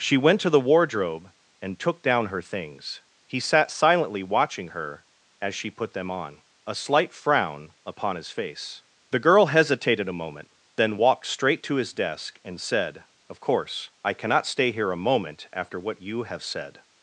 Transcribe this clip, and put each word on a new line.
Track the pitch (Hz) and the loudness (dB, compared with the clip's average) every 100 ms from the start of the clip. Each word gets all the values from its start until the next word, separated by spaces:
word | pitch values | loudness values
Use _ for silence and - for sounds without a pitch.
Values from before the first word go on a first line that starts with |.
She | - 135 | 2 4
went | 147 202 | 6 4
to | 185 | 4
the | 147 127 | 4 6
wardrobe | 160 160 110 87 80 87 _ _ _ | 4 4 0 -2 -4 -12 _ _ _
and | 95 92 | -10 -4
took | 170 165 | -4 -2
down | 135 120 | 0 0
her | 104 95 | 0 -6
things. | 87 101 78 69 - - _ _ _ | -6 -8 -8 -12 -14 -14 _ _ _
He | 123 | -8
sat | - 156 143 | 2 2 2
silently | - 156 175 131 101 | 2 4 4 2 -4
watching | 92 107 147 - 85 | 0 0 0 -4 -10
her | 85 76 73 _ _ _ _ | -8 -10 -12 _ _ _ _
as | 101 | -6
she | 101 110 | -6 -10
put | - 110 | -8 -8
them | 98 92 | -6 -6
on, | 92 76 73 _ _ | -6 -8 -14 _ _
a | - | -10
slight | 107 - 147 151 | -10 2 2 2
frown | - - 143 90 73 78 _ 104 | -4 0 2 2 -6 -16 _ -14
upon | - 104 87 | -6 -6 -6
his | 80 | -8
face. | - 95 87 - - _ _ _ | -8 -8 -10 -16 -16 _ _ _
The | 131 | 2
girl | 151 196 170 | 6 8 8
hesitated | 156 151 135 - 110 92 | 6 4 2 2 2 0
a | 90 | -4
moment, | 80 73 - _ _ - | -8 -10 -18 _ _ 0
then | 110 | 0
walked | 104 120 127 - | 4 4 4 -4
straight | - 131 160 | -2 0 0
to | - | -2
his | 139 113 | -2 -2
desk | - 90 73 - - | -4 -4 -4 -12 -14
and | 98 87 | -14 -12
said: | - 113 85 76 - _ _ | -2 -2 -2 -8 -20 _ _
"Of | - | -8
course | - 117 73 - - _ | 0 0 0 -10 -12 _
I | 101 | -6
cannot | 98 110 143 - | -4 0 0 0
stay | - 127 | -2 -2
here | 110 101 | 0 -2
a | 87 | 0
moment | 104 131 80 73 - | 0 0 -2 -12 -12
after | 92 87 92 | -10 -8 -8
what | 98 107 | -8 -8
you | 92 113 | -8 -8
have | 107 87 | -8 -10
said. | - 87 71 - _ _ | -8 -8 -10 -16 _ _